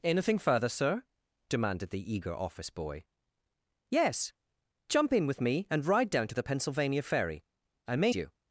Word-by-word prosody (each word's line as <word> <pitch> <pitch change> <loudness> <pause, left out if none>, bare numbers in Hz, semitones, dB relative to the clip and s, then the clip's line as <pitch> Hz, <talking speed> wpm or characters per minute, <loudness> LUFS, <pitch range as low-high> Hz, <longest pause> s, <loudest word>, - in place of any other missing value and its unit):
"Anything 185 +6 +3
further, 120 - +3
sir?" 145 - +1 0.5
demanded 100 - -1
the 100 +3 -6
eager 90 -4 -4
office - - -5
boy. 75 -1 -8 0.9
"Yes! 330 +5 +2 0.6
Jump 295 -2 +4
in 205 - +4
with 140 -1 -3
me 135 +11 +1
and 155 -2 0
ride 210 +7 +4
down 115 - +1
to 120 - -10
the 125 - -1
Pennsylvania 140 +1 0
Ferry. 80 - -1 0.4
I 125 - -1
may 230 - +4
you." - - -5
140 Hz, 160 wpm, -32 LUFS, -, 0.9 s, Jump